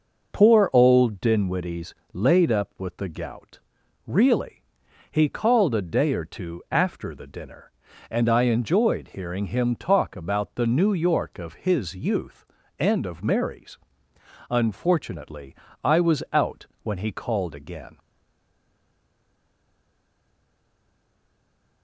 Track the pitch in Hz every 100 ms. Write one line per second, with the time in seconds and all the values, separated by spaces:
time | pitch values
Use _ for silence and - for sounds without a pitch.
0 | _ _ _ - 214 220 196 123 127 127
1 | 123 101 117 107 95 92 87 85 82 -
2 | _ 90 117 185 160 107 - _ 95 -
3 | 95 78 76 55 _ - _ _ _ _
4 | - 135 262 220 - _ _ _ _ _
5 | _ 151 151 - 220 247 170 113 90 117
6 | 151 104 80 - 85 85 - - 180 -
7 | 95 69 71 82 73 - - _ _ -
8 | - 117 117 120 123 117 113 - 160 95
9 | 71 - 87 92 98 120 123 117 - 190
10 | 104 98 85 101 104 - 117 127 202 190
11 | 170 151 76 - 85 - 180 165 85 92
12 | 147 220 67 _ _ _ _ _ 165 214
13 | 98 85 104 214 117 65 - - _ _
14 | _ _ _ - - 120 113 98 175 170
15 | - 85 69 76 67 - - - 123 160
16 | 170 143 151 151 87 - - _ 110 95
17 | 107 - - 110 90 78 73 82 57 -
18 | _ _ _ _ _ _ _ _ _ _
19 | _ _ _ _ _ _ _ _ _ _
20 | _ _ _ _ _ _ _ _ _ _
21 | _ _ _ _ _ _ _ _